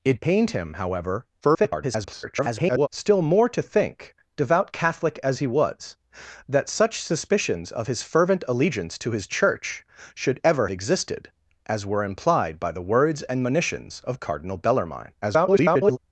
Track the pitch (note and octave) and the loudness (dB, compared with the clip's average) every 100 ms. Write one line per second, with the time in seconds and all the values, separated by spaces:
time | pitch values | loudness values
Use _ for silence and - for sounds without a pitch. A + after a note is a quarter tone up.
0 | C3 B2 D#3+ G3 A3+ - E2 E2 F#2 F#2 | 0 0 2 2 2 -2 -6 -6 -4 -4
1 | E2+ G2+ - _ C#3+ D#3+ G#3+ D2+ C#3+ A2 | -2 -4 -6 _ 2 4 2 0 -2 -4
2 | G#2 - - - C3 A2+ E3+ B2+ C#3+ - | -6 -12 -8 -2 -2 0 0 2 0 0
3 | - G3+ D#3 F#3+ A#3+ - - A3 A2 - | 2 2 4 4 4 0 0 0 0 -6
4 | - _ _ - B2+ E3+ - - E3 D#3+ | -20 _ _ -4 2 2 2 -2 -2 0
5 | E3 - C3+ C3 C#3+ C3 A2+ - - - | -4 0 -2 0 0 2 0 -2 -16 -20
6 | _ - - - - C#3 - - A3 - | _ -20 -20 -20 0 0 0 0 0 0
7 | - D#3+ - C#3+ - F2+ E2 - A2+ B2 | -4 -4 0 0 0 -4 -4 -6 -4 -6
8 | - D#3+ F3 F#3+ - B2 E3+ G#2+ E2 - | 0 2 4 0 0 0 0 0 -8 -6
9 | A#2+ A2 - - G3 - - - _ - | -4 -4 -4 0 0 0 -8 -12 _ -20
10 | - - - C3 D#3+ D3 G2 F#2 G#2 F#3 | -20 -4 -2 2 2 2 0 -2 -2 -2
11 | - - - _ _ _ - A2 G2+ G#2 | -2 -8 -10 _ _ _ -6 -6 -2 -2
12 | G2+ F#2 E3+ E3 F2 D#2+ F2 E2+ F2+ A2+ | -2 0 2 2 0 -4 -6 -6 0 4
13 | D3+ D3+ - B2+ B2 D3+ - A#1+ - - | 4 0 -4 -2 0 0 -2 -6 -10 -12
14 | - B2+ - D2+ F2+ F#2+ A2+ B2+ E2+ B1+ | -8 -6 -6 -6 -6 -2 0 0 0 -8
15 | - _ G#2 D#3 F#3 G3 D#3 F3+ G3 B2+ | -14 _ 0 2 4 4 4 4 2 0
16 | _ | _